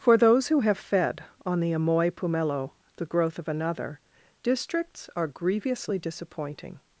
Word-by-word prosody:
For 235 -2 +8
those 235 +3 +7
who 310 -2 +4
have 210 -2 +3
fed 190 -3 0 0.2
on 180 -1 0
the 170 0 +1
Amoy 165 +1 +3
pumelo 160 -6 -2 0.2
the 170 - -5
growth 165 0 0
of 170 - -9
another 155 -1 -3 0.4
districts 335 +7 -2
are 170 -2 0
grievously 200 - -2
disappointing. 165 -3 -8
170 Hz, 145 wpm, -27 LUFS, 160-215 Hz, 0.4 s, For